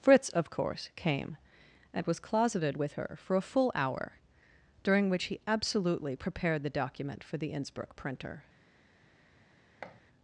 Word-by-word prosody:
Fritz 270 -1 +9
of 170 -3 +1
course - - -3
came, - - -1 0.6
and - - -3
was 170 -1 0
closeted 210 -11 +2
with 145 0 -2
her 150 - -6
for 190 - -1
a 190 - +5
full 260 +5 +3
hour, 135 -3 -2 0.6
during 195 0 +6
which 180 -1 +2
he 195 - -5
absolutely 175 - +1
prepared 165 0 -1
the 150 - -2
document 140 0 -4
for 160 - -6
the 155 -2 -4
Innsbruck 140 -2 -7
printer. - - -8
170 Hz, 140 wpm, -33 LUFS, 145-200 Hz, 0.6 s, Fritz